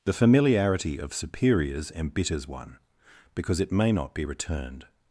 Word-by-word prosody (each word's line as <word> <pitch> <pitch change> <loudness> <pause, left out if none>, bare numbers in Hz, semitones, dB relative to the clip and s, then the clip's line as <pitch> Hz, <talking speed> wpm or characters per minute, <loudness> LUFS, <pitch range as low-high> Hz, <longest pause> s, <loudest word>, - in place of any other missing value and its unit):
The 95 - 0
familiarity 105 - +4
of - - -10
superiors 80 - 0
embitters 80 -2 -4
one, 65 -2 -14 0.6
because - - -2
it - - -1
may 110 +4 +2
not 90 -10 -2
be 80 - -5
returned. 70 -3 -7
80 Hz, 140 wpm, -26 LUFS, 70-105 Hz, 0.6 s, familiarity